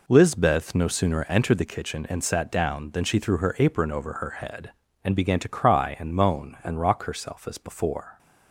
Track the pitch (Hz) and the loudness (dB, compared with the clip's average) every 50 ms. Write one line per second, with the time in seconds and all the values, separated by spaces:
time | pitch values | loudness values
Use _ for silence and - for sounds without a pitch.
0 | _ - 120 139 180 170 147 98 87 80 76 82 - - - 87 87 80 - - | _ 8 8 8 8 8 4 2 2 4 4 2 -2 -2 0 0 0 0 0 0
1 | 101 87 82 78 76 - 87 107 - - 123 90 104 - - - - - - 78 | 0 0 0 -2 -2 2 2 2 4 4 2 0 0 -6 -6 -10 -8 -8 -8 -8
2 | 76 - 90 87 - - - 85 78 - - 87 82 76 69 71 76 76 - 87 | -6 -6 -6 -4 -2 -2 -2 -2 -2 -2 -2 0 0 0 -2 -6 -10 -6 -4 -4
3 | 87 - - 104 - - 98 80 92 92 - - 135 156 - - 82 78 76 73 | -2 0 0 0 0 0 0 0 0 -2 0 2 0 0 2 0 -2 -2 -2 -6
4 | 73 78 76 - - 76 - - - - - - - - _ _ _ _ _ _ | -6 -6 -8 -8 -8 -10 -8 -10 -12 -10 -12 -12 -16 -18 _ _ _ _ _ _
5 | _ 95 95 95 90 98 92 87 - - - - - 123 101 69 67 69 69 - | _ -2 0 0 2 0 0 0 -2 -6 -6 2 4 4 4 4 2 -2 -6 -8
6 | 80 80 85 92 98 98 80 71 69 67 - - - 85 82 80 82 92 - - | -8 -4 2 4 4 4 2 0 -6 -14 -18 -10 -8 -6 -4 0 0 0 0 0
7 | - - - - - - - - - - - - _ - - - 92 80 - - | -2 -10 -8 -8 -10 -12 -14 -12 -12 -14 -14 -12 _ -16 -6 -4 -4 -4 -4 -6
8 | - - - _ _ _ _ _ _ _ | -10 -14 -20 _ _ _ _ _ _ _